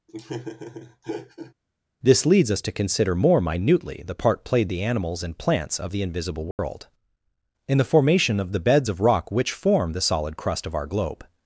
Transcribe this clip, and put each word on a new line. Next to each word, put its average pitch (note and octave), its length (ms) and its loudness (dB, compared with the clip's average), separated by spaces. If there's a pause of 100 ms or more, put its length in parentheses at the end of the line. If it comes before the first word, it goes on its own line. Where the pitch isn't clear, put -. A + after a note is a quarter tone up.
(2000)
This B2+ 220 4
leads E3 240 4
us G2 120 -2
to G2+ 100 -6
consider G2 420 0
more C#3 260 4
minutely F2+ 680 0
the F2+ 100 -8
part - 280 0
played A#2 240 2
the F2+ 140 -4
animals F#2 400 -2
and E2+ 160 -8
plants F#2+ 400 -2
of F#2 140 -6
the G2+ 120 -4
invisible E2 440 -4
world - 420 -8 (800)
in C3+ 100 2
the C3 140 2
formation C#3+ 480 4
of F#2+ 120 -4
the G2+ 80 0
beds A#2+ 300 4
of F#2 140 -2
rock G#2 280 2
which B2 220 0
form D3+ 400 0
the F2 100 -4
solid D#2 360 -2
crust - 280 -4
of D#2+ 100 -6
our D2 120 -2
globe. F2 400 -4 (180)